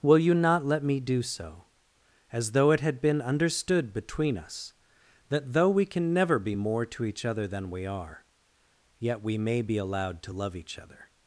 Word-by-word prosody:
Will 150 +2 +8
you 170 +2 +5
not 170 -2 +4
let 150 +1 +1
me 140 -1 +1
do 130 -1 0
so, 85 -10 -8 0.7
as 115 -2 -2
though 135 +4 +6
it 155 - +5
had 150 -4 -2
been 150 -1 +3
understood 155 - +1
between 140 +4 -2
us, 80 - -11 0.6
that 140 -3 -2
though 175 +4 +6
we 200 0 +4
can 175 -3 -1
never 180 -5 +4
be 105 0 -4
more 110 +3 -1
to 115 +1 -7
each 105 +2 -5
other 110 -2 -2
than 95 -1 -7
we 90 +1 -8
are, 90 -5 -9 0.7
yet 120 -2 -3
we 110 0 -2
may 115 +2 0
be 110 -1 -2
allowed 95 -3 -4
to 95 - -12
love 95 0 -6
each 80 -3 -11
other? - - -20
120 Hz, 195 wpm, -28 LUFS, 100-155 Hz, 0.7 s, Will